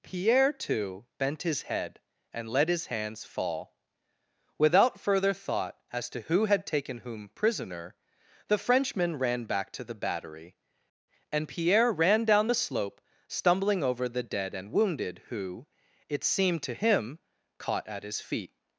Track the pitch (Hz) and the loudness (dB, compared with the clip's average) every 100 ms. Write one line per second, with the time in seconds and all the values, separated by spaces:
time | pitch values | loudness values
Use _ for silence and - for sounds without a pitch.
0 | - 180 196 254 269 294 - 117 101 95 | -8 -2 2 4 2 0 -2 0 0 -6
1 | _ _ 135 151 170 147 - 107 87 - | _ _ -2 -2 -2 -4 -2 -4 -4 -8
2 | _ _ _ 113 113 123 156 170 - 113 | _ _ _ -10 -2 2 2 0 -4 -4
3 | 107 110 - - 90 80 90 _ _ _ | -4 -8 -8 -4 -2 -4 -8 _ _ _
4 | _ _ _ _ _ _ 151 175 240 - | _ _ _ _ _ _ 4 6 4 2
5 | - 196 196 185 - 110 92 - _ 123 | 0 2 2 -2 -2 -2 -2 -8 _ -6
6 | - 123 - 175 214 202 - 151 - 120 | -6 -8 0 2 4 2 2 -4 -2 -8
7 | 123 110 104 - 220 180 104 87 87 _ | -8 -8 -10 0 0 0 -6 -8 -10 _
8 | _ _ _ _ _ 208 - 254 269 190 | _ _ _ _ _ 0 4 2 2 0
9 | 175 147 123 123 110 101 98 - 117 110 | -2 0 0 0 -2 -2 -2 -10 -10 -4
10 | 98 87 82 78 85 _ _ _ _ _ | -4 -4 -6 -12 -14 _ _ _ _ _
11 | _ _ _ 151 156 - 165 208 247 160 | _ _ _ -4 -4 -2 2 4 2 2
12 | 165 220 220 208 220 240 - 123 101 _ | 4 4 4 4 4 -2 -2 -2 -2 _
13 | _ _ _ - 180 185 196 196 139 120 | _ _ _ 0 2 4 2 2 0 0
14 | 127 120 123 104 95 95 101 156 214 139 | -2 -2 -2 -4 -2 -6 -2 0 2 0
15 | 95 90 - 113 95 95 147 _ _ _ | -4 -6 -8 -6 -4 -8 -12 _ _ _
16 | _ 147 - - 185 170 - 117 226 175 | _ -4 -2 0 0 0 -4 -2 2 2
17 | 110 156 _ _ _ _ - 104 - 101 | 0 -10 _ _ _ _ -4 -4 -4 -8
18 | 104 - - 131 92 _ _ | -8 -10 -4 -4 -4 _ _